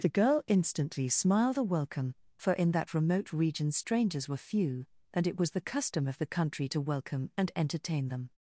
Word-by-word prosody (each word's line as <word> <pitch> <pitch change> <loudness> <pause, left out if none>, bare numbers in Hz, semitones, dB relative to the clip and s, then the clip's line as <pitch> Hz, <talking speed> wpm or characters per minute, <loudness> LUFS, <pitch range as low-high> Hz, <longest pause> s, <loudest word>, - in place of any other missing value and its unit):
The 180 - +4
girl 255 - +4
instantly 155 -8 +1
smiled 220 - +4
a - - +3
welcome, 145 - -2 0.2
for 185 - +1
in 175 -2 +3
that 165 0 -1
remote 175 +5 +2
region 155 -2 0
strangers 190 - 0
were 140 -2 -7
few, 140 -11 -1 0.3
and 175 0 +1
it 175 - -2
was 175 -4 +1
the 185 - -4
custom 190 - -1
of 135 - -4
the 155 - -2
country 145 -3 -2
to 155 - 0
welcome 140 -2 -3
and 190 -2 0
entertain 155 -3 -1
them. 125 -1 -7
160 Hz, 190 wpm, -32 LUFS, 140-185 Hz, 0.3 s, The